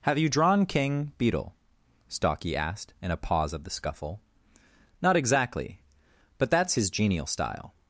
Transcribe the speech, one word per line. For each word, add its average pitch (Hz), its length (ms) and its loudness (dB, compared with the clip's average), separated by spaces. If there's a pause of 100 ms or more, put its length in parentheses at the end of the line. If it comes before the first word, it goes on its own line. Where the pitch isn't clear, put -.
"Have 143 160 2
you 156 120 2
drawn 175 360 4
King, 143 520 -2
Beetle?" 92 360 0 (540)
Stalky 80 480 -2
asked 78 460 -4
in 92 80 -4
a 82 80 0
pause 78 360 0
of 73 100 -10
the - 60 -12
scuffle. 76 500 -8 (840)
"Not 180 140 4
exactly; 127 640 0 (580)
but 127 120 0
that's 180 260 4
his 107 140 2
genial 92 360 0
style." - 500 -6 (160)